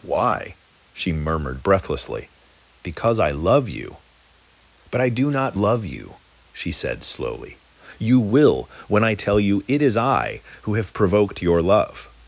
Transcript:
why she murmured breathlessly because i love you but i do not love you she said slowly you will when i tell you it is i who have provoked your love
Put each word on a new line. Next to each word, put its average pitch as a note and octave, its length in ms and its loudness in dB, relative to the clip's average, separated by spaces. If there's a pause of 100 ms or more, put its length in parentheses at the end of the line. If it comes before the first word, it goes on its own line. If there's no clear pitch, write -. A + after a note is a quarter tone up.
why - 560 -2 (340)
she - 220 -4
murmured D2+ 480 -4
breathlessly C2+ 680 -2 (500)
because A2+ 380 -2
i E2 100 2
love G2 400 0
you G#1 280 -12 (920)
but B2 120 -2
i B2+ 80 2
do B2 200 0
not C3+ 300 -2
love G#2 280 0
you A1 340 -12 (340)
she - 180 -8
said A#1+ 320 -6
slowly A#1 580 -8 (380)
you A#2+ 220 4
will G#2 500 4 (160)
when G#2 160 2
i A2 120 2
tell G#2 260 2
you G2+ 260 0
it C#3+ 160 0
is A#2 140 2
i D#2 440 -2 (220)
who G#2+ 120 -2
have A2 180 -4
provoked G2+ 500 2
your E2+ 180 4
love - 500 0 (160)